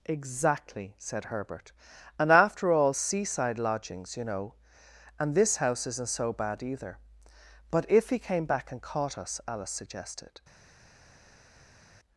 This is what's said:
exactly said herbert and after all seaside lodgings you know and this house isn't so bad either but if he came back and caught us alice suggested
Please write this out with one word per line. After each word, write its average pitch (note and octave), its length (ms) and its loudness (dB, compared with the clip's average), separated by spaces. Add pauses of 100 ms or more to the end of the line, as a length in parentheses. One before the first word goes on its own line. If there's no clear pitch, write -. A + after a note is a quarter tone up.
exactly C3+ 920 -2
said - 280 -8
herbert G2 480 -8 (440)
and D#3 140 4
after F3+ 400 8
all C#3+ 220 6
seaside C3+ 680 -2
lodgings A2 560 -4
you A#2+ 80 -6
know G#2 320 -6 (640)
and D3 160 0
this G#3+ 220 4
house B2 280 0
isn't A#2+ 240 -6
so A#2 220 -2
bad G#2+ 320 -4
either B2+ 360 -8 (720)
but E3 220 2
if G#3+ 180 6
he A#3+ 100 0
came E3+ 260 -2
back C#3 260 -2
and B2 100 -10
caught C#3+ 360 -6
us - 280 -10
alice G#2+ 260 -8
suggested - 680 -12 (1800)